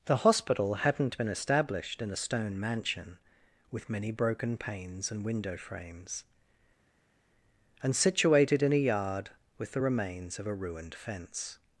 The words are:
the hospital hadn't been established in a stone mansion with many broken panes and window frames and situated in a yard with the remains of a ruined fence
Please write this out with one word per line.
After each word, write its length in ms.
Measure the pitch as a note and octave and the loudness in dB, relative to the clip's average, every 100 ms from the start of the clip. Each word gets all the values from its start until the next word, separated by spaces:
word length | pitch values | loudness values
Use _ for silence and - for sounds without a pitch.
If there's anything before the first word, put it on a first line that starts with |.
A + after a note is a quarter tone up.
the 120 | - C3+ | 2 6
hospital 580 | A3 A3 - A#2+ G2+ | 6 4 2 0 2
hadn't 440 | G2+ D3 - C3+ - | 2 0 2 -2 0
been 100 | A2 | -4
established 720 | F#2 - C#3+ D3 F#2+ - - | -2 2 2 2 -4 -6 -6
in 80 | A2 | -6
a 60 | F2+ | -6
stone 440 | - A#2+ G#2+ G2 | -2 -2 -2 -4
mansion 580 | G#2+ A2+ - - F2+ F2 _ _ _ _ _ | -2 -2 -4 -6 -10 -16 _ _ _ _ _
with 200 | A2+ - | -10 -6
many 220 | G#2 G#2+ | -4 -4
broken 460 | A2+ A#2 A2 A#2 A#2 | 0 0 2 -2 -4
panes 540 | - G2+ F#2 F#2 F#2+ | -6 -8 -10 -8 -6
and 120 | G#2+ | -4
window 340 | G#2 A2+ G2 F2 | -2 -2 -4 -6
frames 680 | - F#2 F2 E2 F2+ - - _ _ _ _ _ _ _ _ _ _ _ _ _ _ _ | -10 -10 -10 -14 -12 -14 -14 _ _ _ _ _ _ _ _ _ _ _ _ _ _ _
and 120 | C3+ | -2
situated 680 | C3 F#3+ F#3 E3 D3 C#3+ C#3 | 4 2 4 6 8 8 6
in 100 | C#3+ | 4
a 40 | D3 | 4
yard 540 | C3+ G#2 G2 G2 G2 - _ - | 4 2 0 -4 -6 -18 _ -10
with 160 | A2+ | -4
the 80 | C3+ | 0
remains 600 | C3+ B2 F#2+ F2+ F2+ - | 2 2 0 -6 -8 -6
of 80 | G#2 | -6
a 80 | |
ruined 400 | G2 F#2 E2 E2 | -4 -4 -6 -10
fence 640 | - - G2 F2 - - - _ _ | -10 -8 -8 -8 -10 -10 -12 _ _